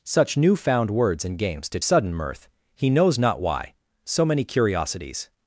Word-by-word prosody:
Such -, -, +1 dB
new 175 Hz, +8 st, +5 dB
found 125 Hz, -, 0 dB
words 105 Hz, -6 st, 0 dB
and 90 Hz, -1 st, -6 dB
games 90 Hz, -7 st, -4 dB
to -, -, -6 dB
sudden 90 Hz, -, +3 dB
mirth, 80 Hz, -5 st, -8 dB, 0.3 s
he 135 Hz, -, 0 dB
knows 160 Hz, +3 st, +4 dB
not 120 Hz, -1 st, +1 dB
why, -, -, -4 dB, 0.3 s
So 165 Hz, -, +1 dB
many 150 Hz, -4 st, +1 dB
curiosities! 100 Hz, -, -2 dB
120 Hz, 175 wpm, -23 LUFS, 90-145 Hz, 0.3 s, new